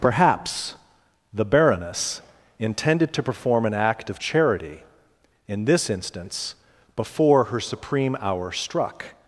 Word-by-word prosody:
Perhaps - - +3 0.6
the 110 +1 -1
Baroness 100 - +2 0.4
intended 155 +9 +1
to 150 - -1
perform 120 -1 0
an 110 - 0
act 110 +2 0
of - - -8
charity, - - 0 0.6
in 105 +1 -5
this 160 -6 +3
instance, 90 -2 -6 0.4
before 145 -5 +4
her 115 +2 -4
supreme 135 +6 -2
hour 90 -2 -3
struck. - - -4
110 Hz, 115 wpm, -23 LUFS, 100-140 Hz, 0.6 s, before